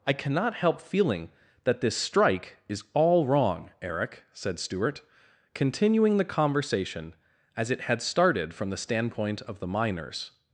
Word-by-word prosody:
I 135 - +5
cannot 140 - -1
help 165 -4 +1
feeling 160 - 0 0.3
that - - +1
this - - +1
strike 95 -1 +2
is 105 0 -7
all 165 0 +5
wrong, 130 - +2
Eric," - - -5
said - - -6
Stuart, - - -2 0.5
continuing 210 - +4
the 195 -1 +1
conversation 140 - -1 0.4
as 115 +1 -3
it 130 - -1
had 120 -1 0
started 165 - +3
from 100 +3 -5
the 95 - -5
standpoint 110 -3 -2
of 105 -4 -12
the 90 - -7
miners. 95 -5 -3
125 Hz, 150 wpm, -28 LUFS, 105-165 Hz, 0.5 s, I